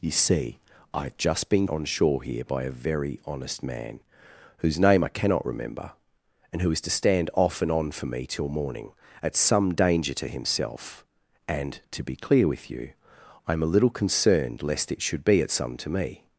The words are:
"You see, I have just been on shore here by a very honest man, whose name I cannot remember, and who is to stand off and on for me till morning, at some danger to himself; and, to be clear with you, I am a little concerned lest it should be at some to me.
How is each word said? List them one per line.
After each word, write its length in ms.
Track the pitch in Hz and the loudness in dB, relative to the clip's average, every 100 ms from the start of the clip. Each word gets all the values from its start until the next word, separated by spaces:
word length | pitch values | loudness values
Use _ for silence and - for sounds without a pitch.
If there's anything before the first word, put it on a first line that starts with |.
"You 100 | 82 | -2
see, 480 | - - 85 60 - _ - _ | 0 2 2 0 -10 _ -20 _
I 120 | - | -8
have 120 | 69 - | -8 -2
just 300 | 82 82 - | -2 -2 0
been 200 | 98 98 | 2 2
on 160 | 78 73 | -2 -4
shore 360 | - 80 69 | 2 2 2
here 220 | 65 58 | -4 -8
by 200 | 62 67 | -4 -4
a 140 | 65 62 | -4 -6
very 400 | 67 78 71 - | -4 -2 -4 -8
honest 380 | - 71 67 - | -10 -10 -10 -8
man, 380 | 65 58 57 57 _ _ - - - _ | -8 -8 -10 -14 _ _ -20 -20 -20 _
whose 200 | 82 78 | -2 4
name 240 | 98 95 | 6 6
I 80 | 82 | 4
cannot 380 | - 101 90 65 | 0 0 0 -2
remember, 460 | 58 58 55 - - _ _ _ _ _ | -6 -8 -10 -12 -16 _ _ _ _ _
and 80 | 85 | -2
who 120 | 90 | 0
is 80 | 78 | 0
to 80 | - | -2
stand 400 | - 107 92 85 | 0 2 2 0
off 280 | - 90 - | 2 2 2
and 80 | 82 | 0
on 220 | 80 76 | 0 -2
for 140 | - 67 | -6 -6
me 200 | 62 65 | -6 -6
till 220 | - 73 | -6 -4
morning, 440 | 73 71 58 53 _ - - | -2 -4 -6 -12 _ -20 -6
at 140 | 80 - | -4 0
some 380 | - 104 95 85 | 4 4 4 4
danger 360 | 90 85 69 | 4 4 0
to 140 | 67 71 | -6 -6
himself; 760 | 71 - - 57 57 - - _ _ _ _ - | -6 -4 -4 -4 -6 -16 -18 _ _ _ _ -6
and, 340 | 76 69 - _ | -4 -4 -8 _
to 100 | - | -10
be 140 | 65 65 | -8 -8
clear 320 | - 139 87 | 2 4 4
with 200 | 69 - | 0 -8
you, 260 | 58 64 _ _ - - - - | -10 -12 _ _ -20 -20 -12 -4
I 60 | |
am 100 | 82 | 0
a 100 | 80 | 4
little 180 | 95 120 | 4 4
concerned 760 | - 98 - 110 87 62 57 | 2 0 2 4 4 2 -4
lest 260 | 73 73 - | -4 -4 -4
it 120 | - | -4
should 220 | - 78 | -4 -2
be 160 | 101 98 | 4 4
at 120 | 69 | 2
some 240 | - 62 62 | -4 -4 -6
to 140 | 76 | -4
me. 340 | 92 78 95 _ | -4 -4 -8 _